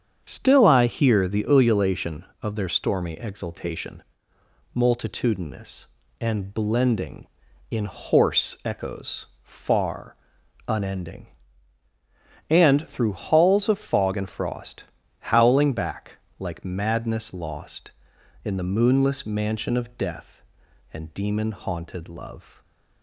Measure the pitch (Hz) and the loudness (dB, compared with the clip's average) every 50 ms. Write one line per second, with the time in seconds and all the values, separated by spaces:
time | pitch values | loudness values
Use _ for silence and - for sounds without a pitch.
0 | _ _ _ _ _ - - - - 254 277 277 226 165 139 127 120 117 - - | _ _ _ _ _ -12 -12 -2 2 4 6 8 8 8 8 6 4 2 2 2
1 | 143 131 113 101 92 92 101 104 - - 143 135 127 117 110 101 101 95 92 - | 4 6 6 6 4 2 0 -2 2 4 4 6 6 4 4 2 2 0 0 -2
2 | - 87 78 78 - _ _ _ - 107 104 107 98 - - - - 120 101 92 | -4 -8 -8 -8 -12 _ _ _ -6 -6 -4 -4 -4 -2 -4 -2 -2 0 -2 0
3 | 87 85 80 - - 110 95 - - 85 82 - - 87 82 - - - - 87 | -2 -4 -6 -6 -8 -10 -8 -6 -8 -8 -8 -6 -6 -6 -6 -6 -8 -12 -12 -16
4 | _ _ _ _ _ _ _ _ _ _ _ _ _ _ _ 123 120 123 120 - | _ _ _ _ _ _ _ _ _ _ _ _ _ _ _ 0 2 2 2 0
5 | - 110 - - - 120 107 95 87 73 64 64 - - - - - _ _ _ | -2 -8 -6 -2 0 0 0 0 -4 -8 -8 -12 -14 -14 -14 -14 -16 _ _ _
6 | _ _ _ _ 117 113 110 104 95 98 - 113 107 104 113 120 127 127 117 98 | _ _ _ _ -4 -2 -2 -2 -4 -6 -4 -4 -2 0 0 2 2 2 0 0
7 | 90 67 52 - - _ _ _ _ _ _ _ _ _ 120 110 104 98 - - | -2 -8 -10 -16 -18 _ _ _ _ _ _ _ _ _ -4 -4 -4 -4 -8 -12
8 | - - - 147 107 87 - - - - - - _ 120 107 - - 69 57 - | -4 2 4 4 4 4 2 0 -2 -2 -4 -4 _ -8 -6 -6 -8 -10 -10 -10
9 | - - - - - _ _ _ _ _ - - - - 120 104 95 87 - - | -10 -10 -10 -10 -12 _ _ _ _ _ -20 -12 0 0 2 2 2 -2 -4 -6
10 | - - - _ _ _ _ _ _ _ _ _ - - 113 107 101 98 98 92 | -12 -16 -20 _ _ _ _ _ _ _ _ _ -4 -2 -2 0 0 -2 -4 -4
11 | 87 - - - - - - _ _ _ _ _ _ _ _ _ _ _ _ _ | -6 -8 -10 -14 -18 -20 -20 _ _ _ _ _ _ _ _ _ _ _ _ _
12 | _ _ _ _ _ _ _ - _ _ 156 175 175 147 135 147 156 - - - | _ _ _ _ _ _ _ -20 _ _ 4 6 6 6 6 4 0 -6 -2 -2
13 | 120 107 95 - - - - 156 170 185 196 208 202 - 208 - - - - 104 | 0 0 -2 -4 -2 2 4 4 6 6 4 2 2 0 -2 -2 -2 -2 0 2
14 | 98 95 95 98 98 - - - 92 82 - - - - - - - _ _ _ | 2 2 0 -2 -4 -6 -4 -4 -4 -4 -4 -8 -12 -14 -16 -18 -20 _ _ _
15 | _ _ _ _ - - 113 117 117 120 127 139 147 147 123 113 90 82 - - | _ _ _ _ -4 2 4 6 6 6 6 4 2 2 0 -2 -4 -4 -6 -10
16 | _ - - _ _ _ _ _ 95 87 82 - - 92 90 98 101 107 113 117 | _ -20 -20 _ _ _ _ _ -8 -8 -8 -6 -6 -6 -4 -2 0 0 0 0
17 | 117 117 113 110 - - - 90 85 78 76 73 - - - - _ - _ _ | 0 -2 -4 -4 -4 -8 -8 -8 -6 -6 -6 -8 -10 -12 -14 -14 _ -18 _ _
18 | _ _ _ _ _ _ _ - - 107 98 92 90 90 98 110 117 123 131 135 | _ _ _ _ _ _ _ -8 -6 -4 -4 -2 -2 -2 0 2 4 4 4 4
19 | 135 139 135 - - 110 104 104 107 107 110 107 - - 120 123 120 113 - - | 2 0 0 -4 -6 -4 -4 -2 -2 -2 -2 -4 -4 -2 -2 -4 -4 -6 -8 -6
20 | 98 87 82 90 - - - _ _ _ _ _ _ _ _ _ _ _ - 85 | -6 -6 -6 -10 -16 -20 -20 _ _ _ _ _ _ _ _ _ _ _ -10 -10
21 | 80 80 _ - 101 104 104 104 107 110 104 - - 101 90 85 80 - - 90 | -10 -8 _ -4 -4 -2 -2 -2 -2 -4 -6 -6 -6 -6 -4 -4 -6 -8 -10 -12
22 | 82 82 85 67 53 53 53 - - - - - _ _ _ _ _ _ _ _ | -10 -10 -12 -12 -12 -12 -14 -16 -18 -20 -20 -20 _ _ _ _ _ _ _ _